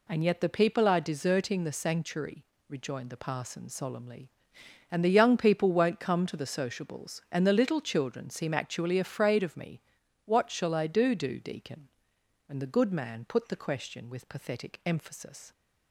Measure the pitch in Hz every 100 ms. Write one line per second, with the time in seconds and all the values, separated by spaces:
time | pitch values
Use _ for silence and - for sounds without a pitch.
0 | - 160 165 175 175 - 220 240 214 180
1 | 160 143 180 190 185 190 165 - 165 165
2 | - 156 147 151 _ _ _ 139 - 135
3 | 123 123 - 131 120 - 127 - 135 123
4 | 123 120 131 _ _ - - - _ 170
5 | 175 196 240 240 214 196 196 170 170 -
6 | - 175 180 165 135 - 127 - - -
7 | - - _ 175 190 202 262 320 - 170
8 | 131 - 131 - 160 156 143 - 170 185
9 | 185 - 208 214 175 - - - _ _
10 | _ _ - 226 - - 170 160 160 208
11 | 254 202 156 - - - - - 139 _
12 | _ _ _ _ _ 139 135 240 240 175
13 | 117 113 117 233 - - - 131 - 127
14 | 117 127 - 147 - 127 - - 175 160
15 | - - - - - _ _ _ _